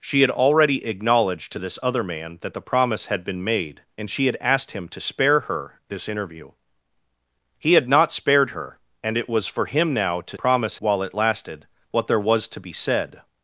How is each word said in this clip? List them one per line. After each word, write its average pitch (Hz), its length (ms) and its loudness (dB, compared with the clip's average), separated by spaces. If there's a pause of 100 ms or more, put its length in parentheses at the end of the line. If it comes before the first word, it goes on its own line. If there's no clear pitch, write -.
She 139 180 2
had 131 100 4
already 143 520 4
acknowledged 107 680 0
to - 80 -8
this 90 240 -8
other 127 200 0
man 82 380 -8
that 98 140 -10
the 101 60 -6
promise 123 440 0
had 95 180 -4
been 92 200 -6
made, 95 380 -4 (160)
and 104 120 -8
she 135 160 -2
had 120 160 2
asked 131 300 0
him 90 180 -8
to - 100 -14
spare 143 420 0
her 73 380 -8 (100)
this 98 200 -8
interview. 85 420 -8 (1080)
He 160 140 4
had 147 140 6
not 147 240 4
spared 139 380 2
her, 69 300 -12 (240)
and 110 120 -2
it 117 140 -2
was 113 160 2
for 107 220 -2
him 160 260 0
now 92 280 0
to - 160 -12
promise, 123 440 0
while 104 240 0
it 95 100 -4
lasted, 101 540 -2 (240)
what 113 160 0
there 113 140 2
was 110 300 2
to - 100 -12
be 92 120 -12
said. 98 500 -4 (220)